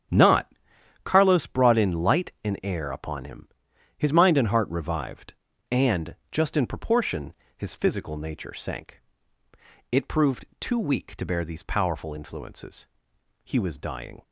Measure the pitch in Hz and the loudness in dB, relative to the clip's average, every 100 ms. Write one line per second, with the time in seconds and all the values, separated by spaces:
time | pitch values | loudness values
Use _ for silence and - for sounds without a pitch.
0 | _ 92 190 - - _ _ _ _ _ | _ 6 6 6 0 _ _ _ _ _
1 | - 190 190 180 - 131 127 113 101 85 | 2 4 6 4 2 4 4 6 4 2
2 | 90 151 185 _ 107 101 101 87 73 67 | 2 2 0 _ -4 -4 -4 -4 -6 -8
3 | - 71 65 60 - _ _ _ _ _ | -6 -8 -8 -14 -18 _ _ _ _ _
4 | 147 156 185 147 113 113 104 85 80 80 | 2 6 6 4 2 0 0 -4 -2 -4
5 | 58 50 - _ _ _ _ 123 135 90 | -6 -12 -18 _ _ _ _ 0 2 0
6 | 80 - _ - 156 156 123 - - 233 | -4 -12 _ -2 0 0 -2 -4 0 0
7 | - 80 71 - _ _ 101 - 190 113 | 0 -6 -8 -14 _ _ -10 -2 0 0
8 | - 76 78 78 - - - 78 - _ | -6 -6 -6 -8 -12 -10 -8 -8 -10 _
9 | _ _ _ _ _ _ - - _ 127 | _ _ _ _ _ _ -20 -20 _ -2
10 | - 156 147 127 - _ - 240 160 123 | 0 0 0 0 -12 _ -4 -4 0 -2
11 | - - 87 87 82 80 - 107 90 80 | -4 -10 -4 -2 -4 -8 -4 -2 0 -2
12 | 80 76 76 80 57 - - - - _ | -6 -10 -10 -12 -12 -14 -12 -12 -12 _
13 | _ _ _ _ - 127 95 76 82 62 | _ _ _ _ -4 -2 -2 -4 -8 -8
14 | 55 50 _ | -12 -16 _